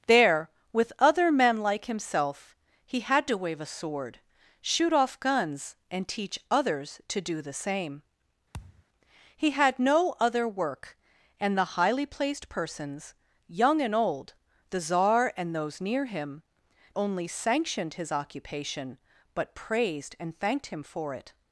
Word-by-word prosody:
There, 195 -10 +8 0.2
with 230 0 +2
other 325 +6 +7
men 245 -6 +6
like 205 0 0
himself, 150 -11 -3 0.3
he 255 -3 -3
had 275 +6 +3
to 235 -5 +1
wave 165 -4 -5
a - - -7
sword, 145 -5 -7 0.4
shoot 335 0 +2
off 270 -3 +3
guns, 205 - -1
and 185 +1 -5
teach 195 -5 -5
others 150 - 0
to 200 - -2
do 170 -3 -4
the 140 -2 -11
same. 165 -5 -4 1.3
He 310 -1 +2
had 270 -2 +4
no 310 +7 +4
other 235 0 +2
work, 175 -11 -5 0.4
and 200 -1 0
the 185 -3 +2
highly 235 +11 +2
placed 285 0 -4
persons, 155 -4 -7 0.3
young 260 - +4
and 220 -5 0
old, 210 -12 0 0.4
the 185 - -3
Tsar 195 +9 +3
and 170 -2 -4
those 150 +2 -5
near 255 +9 -1
him, 150 - -8 0.5
only 195 -3 -2
sanctioned 230 - -1
his 170 -4 -7
occupation 145 -2 -6 0.4
but - - -4
praised 220 - -2
and 165 -1 -10
thanked 230 +8 -1
him 155 -7 -9
for 155 -3 -7
it. 125 - -13
195 Hz, 145 wpm, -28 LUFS, 155-250 Hz, 1.3 s, There